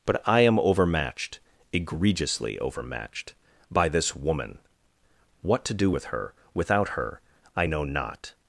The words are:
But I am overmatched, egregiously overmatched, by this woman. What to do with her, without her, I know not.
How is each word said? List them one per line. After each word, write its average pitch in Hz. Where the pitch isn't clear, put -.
But -
I 113
am 113
overmatched, 85
egregiously 80
overmatched, -
by 85
this 80
woman. 69
What -
to -
do 98
with 73
her, 50
without 101
her, -
I 90
know 85
not. 135